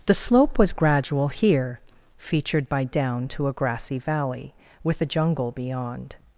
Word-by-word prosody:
The 200 - +7
slope 265 +7 +5
was 210 -6 +5
gradual 145 -2 +2
here, 130 - +1 0.4
featured 155 -3 -1
by 135 -1 -1
down 125 -3 -2
to 145 0 -3
a 140 - -2
grassy 130 0 -3
valley, 140 -1 -4 0.3
with 165 0 -1
the 165 - -1
jungle 155 -5 -1
beyond. 125 - -7
140 Hz, 150 wpm, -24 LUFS, 130-160 Hz, 0.4 s, The